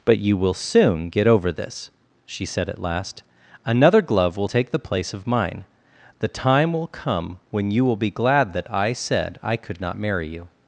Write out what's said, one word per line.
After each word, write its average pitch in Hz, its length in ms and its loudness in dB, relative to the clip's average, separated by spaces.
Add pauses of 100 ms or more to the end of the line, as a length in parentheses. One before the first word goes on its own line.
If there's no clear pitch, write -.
"But 113 160 4
you 101 180 2
will 92 160 2
soon 90 560 2
get 104 180 2
over 92 240 4
this," - 400 -12 (340)
she - 200 -10
said 92 240 -4
at - 120 -10
last; 87 420 -6 (440)
"another 147 340 6
glove 92 340 2
will 101 120 -2
take 120 260 -2
the 156 80 -2
place 95 340 -4
of 101 140 -10
mine; 101 380 -2 (560)
the 110 80 -2
time 143 440 0
will 165 140 -4
come 90 540 -6 (100)
when 101 220 -2
you 123 120 2
will 120 120 2
be 104 140 -2
glad 123 420 0
that - 200 -4
I 101 200 0
said 87 500 -4
I 113 140 -2
could 87 240 -12
not 92 180 -6
marry 98 300 -4
you." 85 180 -12 (200)